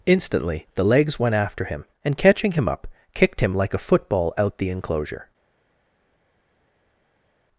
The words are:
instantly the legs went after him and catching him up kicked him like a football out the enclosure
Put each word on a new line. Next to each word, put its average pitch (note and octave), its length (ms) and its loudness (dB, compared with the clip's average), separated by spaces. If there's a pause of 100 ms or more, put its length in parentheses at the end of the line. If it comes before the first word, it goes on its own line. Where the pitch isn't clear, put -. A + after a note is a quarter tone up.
instantly F2 680 0
the - 80 0
legs C#3 360 2
went A#2+ 160 0
after G2+ 300 -2
him D2 220 -8 (180)
and - 140 -2
catching G3 340 4
him C3+ 160 0
up C#2 200 -4 (260)
kicked - 280 2
him F#2+ 160 2
like G2 200 -2
a - 40 -4
football - 580 0
out G#2 220 -2
the F#2+ 120 -2
enclosure D#2+ 580 -6 (2250)